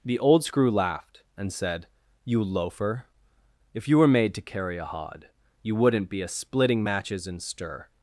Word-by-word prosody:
The 125 Hz, -1 st, -2 dB
old 155 Hz, +3 st, +6 dB
screw 135 Hz, -4 st, +2 dB
laughed 95 Hz, -4 st, -2 dB, 0.2 s
and 100 Hz, -2 st, -6 dB
said; 85 Hz, -1 st, -4 dB, 0.4 s
"You 115 Hz, -3 st, +1 dB
loafer, 100 Hz, +5 st, -4 dB, 0.7 s
if 115 Hz, -, -8 dB
you 150 Hz, +1 st, +6 dB
were 160 Hz, -, +8 dB
made 115 Hz, -7 st, +5 dB
to -, -, -8 dB
carry 90 Hz, -2 st, -6 dB
a 80 Hz, -, -8 dB
hod -, -, -11 dB, 0.3 s
you 110 Hz, 0 st, -3 dB
wouldn't 115 Hz, -5 st, +3 dB
be 95 Hz, -1 st, -5 dB
a -, -, -7 dB
splitting 125 Hz, +4 st, +1 dB
matches 100 Hz, -2 st, -3 dB
in 90 Hz, -2 st, -10 dB
stir." -, -, -9 dB
105 Hz, 180 wpm, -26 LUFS, 95-125 Hz, 0.7 s, were